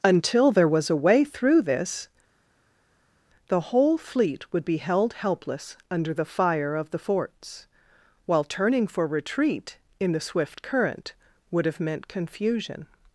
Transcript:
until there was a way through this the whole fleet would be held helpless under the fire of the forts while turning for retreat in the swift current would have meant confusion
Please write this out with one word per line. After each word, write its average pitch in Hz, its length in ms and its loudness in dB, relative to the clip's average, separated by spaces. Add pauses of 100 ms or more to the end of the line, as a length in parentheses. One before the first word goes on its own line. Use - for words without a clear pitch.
until 214 480 4
there 185 160 4
was 156 220 2
a 165 60 2
way 185 280 4
through 285 380 2
this 147 480 -4 (1400)
the 175 220 0
whole 285 260 4
fleet - 560 -2
would 170 140 -2
be 165 120 0
held 190 360 0
helpless - 640 -6 (140)
under 160 240 -2
the 156 100 -2
fire 156 500 0
of 156 140 -6
the 165 80 -6
forts - 720 -6 (600)
while 160 180 2
turning 220 420 0
for 170 200 -2
retreat 156 720 -4 (200)
in 185 140 0
the 156 80 -2
swift - 400 -4
current - 540 -4 (360)
would 170 140 0
have 160 160 -4
meant 156 260 -6
confusion 202 800 -6 (280)